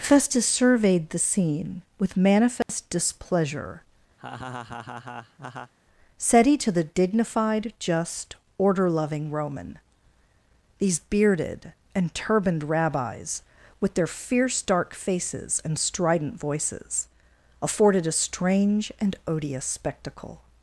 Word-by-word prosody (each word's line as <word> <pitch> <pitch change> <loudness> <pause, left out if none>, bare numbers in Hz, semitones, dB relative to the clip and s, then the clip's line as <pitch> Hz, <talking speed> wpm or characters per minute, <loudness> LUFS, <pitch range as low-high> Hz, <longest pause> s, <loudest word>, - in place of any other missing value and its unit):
Festus 275 -4 +5
surveyed 210 -10 +4
the 170 - -3
scene 180 +1 0 0.2
with 195 -1 -2
manifest 215 +6 +2
displeasure; 170 -3 -2 2.3
said 235 -1 +6
he 295 +1 +6
to 235 -5 0
the 175 -2 +1
dignified, 220 +5 0
just, 165 -2 -3 0.2
order 195 -2 +3
loving 155 -1 -3
Roman 150 -2 -7 1.0
these 185 -5 +1
bearded 205 -5 0 0.2
and 180 -6 -1
turbaned 190 -8 0
rabbis 160 +1 -2 0.4
with 200 -2 -1
their 175 -4 +1
fierce 255 +8 0
dark 180 -4 0
faces 180 -3 -3
and 155 -1 -4
strident 165 -5 0
voices 145 - -3 0.5
afforded 200 -5 +3
a 160 - -1
strange 200 +6 +1
and 200 -4 -1
odious 150 -5 -4
spectacle. - - -8
185 Hz, 100 wpm, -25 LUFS, 160-210 Hz, 2.3 s, said